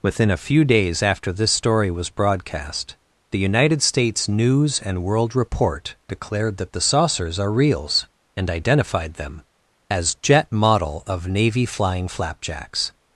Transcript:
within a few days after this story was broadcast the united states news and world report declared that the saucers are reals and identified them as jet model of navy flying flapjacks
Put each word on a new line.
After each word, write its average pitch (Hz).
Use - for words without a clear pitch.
within 104
a 90
few 151
days 104
after 101
this 90
story 110
was 85
broadcast 92
the 107
united 123
states -
news 131
and 92
world 110
report 110
declared 104
that 95
the 87
saucers 117
are 101
reals 113
and 92
identified 85
them 73
as 87
jet -
model 104
of 90
navy 107
flying 92
flapjacks -